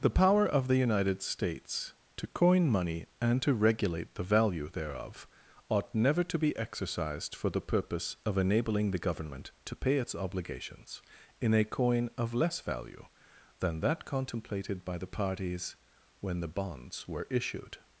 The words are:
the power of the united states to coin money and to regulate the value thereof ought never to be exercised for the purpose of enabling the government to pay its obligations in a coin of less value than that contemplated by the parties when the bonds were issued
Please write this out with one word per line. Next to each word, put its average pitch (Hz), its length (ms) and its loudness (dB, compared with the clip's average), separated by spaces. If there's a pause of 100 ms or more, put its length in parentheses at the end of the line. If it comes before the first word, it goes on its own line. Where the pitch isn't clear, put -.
the 117 160 2
power 196 300 6
of 131 200 2
the 131 120 4
united 98 420 2
states - 720 -4 (240)
to - 80 -6
coin 180 420 4
money 87 380 2 (160)
and 120 220 2
to 143 100 4
regulate 104 640 2
the 95 80 -4
value 95 440 2
thereof 71 600 -8 (420)
ought 104 240 0
never 139 300 4
to - 160 -2
be 151 180 0
exercised 80 760 -4
for 98 160 0
the 90 100 0
purpose - 540 -2 (100)
of 101 100 0
enabling 104 540 2
the 92 140 -2
government 78 480 -4 (140)
to - 100 -6
pay 139 220 0
its 123 180 -4
obligations 87 880 -6 (360)
in 110 140 4
a 110 180 4
coin 120 460 2
of 117 160 -2
less 143 280 0
value 58 440 -8 (540)
than 82 220 -2
that 127 240 -2
contemplated 107 760 -4
by 90 140 -4
the 87 160 -8
parties 92 600 -4 (440)
when 90 200 -2
the 80 140 -4
bonds 80 540 -6
were 82 220 -4
issued - 480 -4 (240)